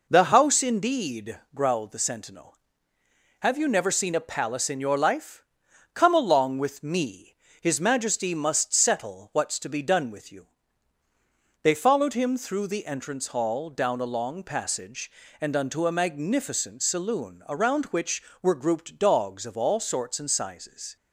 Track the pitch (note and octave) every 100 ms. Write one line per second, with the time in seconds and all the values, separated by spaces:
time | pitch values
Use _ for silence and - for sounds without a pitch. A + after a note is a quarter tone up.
0 | _ E3 E3 A3 D4 - C4 A3 G#3 C4+
1 | E3+ A2+ G#2+ G#2 _ C#3 C#3 A#2 G#2+ A2+
2 | - A#2 - F#2+ - _ _ _ _ _
3 | _ _ _ _ A3 C#4 D4+ G3 F#3 -
4 | F#3+ E3 - - A2+ B2+ - C3+ C#3 C#3+
5 | D#3 C#4+ - - _ _ _ _ _ -
6 | F4 E4+ A3 D3 C3 C3 C#3 - D3 F3+
7 | C3 F#2 F2+ _ _ _ E3+ D3+ F#3+ B3+
8 | G#3+ - F#3 E3 D3+ D3 - - - G3
9 | A2 F#2+ G#2 D3+ D3 - D3+ D3 C#3 F#3
10 | B2+ G2+ - G2 F2 _ _ _ _ _
11 | _ _ _ _ _ _ D#3 D3+ B3 C#4
12 | C#4+ A#3 B3+ B3+ - G3 G3+ G#3 D#3+ C#3
13 | C#3 C3+ - A#2+ A2+ A#2+ D#3+ C#3 B2+ B2
14 | B2 A#2+ A#2+ F3 F#3 D3 G2 - F#2+ B2+
15 | - - - - D3+ C#3+ C3+ C#3+ E3+ E3+
16 | F3+ D3 D#3 C4+ - - - A2 - F3+
17 | F#3+ G#3+ G2+ F2 - D3 A#3 D4 C#4 E3+
18 | E3+ - - - F3+ D3+ D3+ E3 - D#3
19 | G3+ C#3+ G2 F#2+ A#2 A2 B2+ G#3+ - C#3
20 | A#2+ - D3 - G2 F2+ - - - -
21 | _